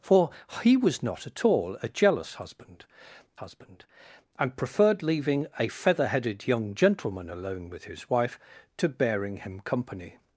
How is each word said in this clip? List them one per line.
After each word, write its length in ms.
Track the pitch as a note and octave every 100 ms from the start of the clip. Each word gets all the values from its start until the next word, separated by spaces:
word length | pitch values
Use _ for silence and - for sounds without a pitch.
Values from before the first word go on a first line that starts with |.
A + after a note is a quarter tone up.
For 280 | - F#3+ E3+ - - -
he 140 | A#3
was 260 | C4 A3+ -
not 240 | A#2+ -
at 200 | - -
all 320 | A#3 C#3+ F2 G2+
a 80 | A2+
jealous 460 | - G3+ C#3+ D#2+
husband 500 | - F#2 - - F2+ - _ - - _ -
husband, 480 | F#2+ - - F#2 - _ - - _ -
and 180 | C3+ -
preferred 460 | C3 - G#3 G#3
leaving 460 | D#3 D#3+ C#3+ C#3+ D#3 -
a 100 | A2+
feather 400 | - - E3+ B2
headed 380 | C3 A#2 G#2 -
young 280 | A#2+ G#2
gentleman 560 | G#2 F#3+ G3+ - F#2+ F2
alone 400 | F2+ F#2+ F#2 F2
with 160 | F2 -
his 240 | - -
wife 280 | B2 A#2+ - - - _ -
to 100 | E3
bearing 500 | - B2 G#2 G2 G2
him 220 | G2+ F#2+
company. 580 | - B2+ B2 G2 D2+ - _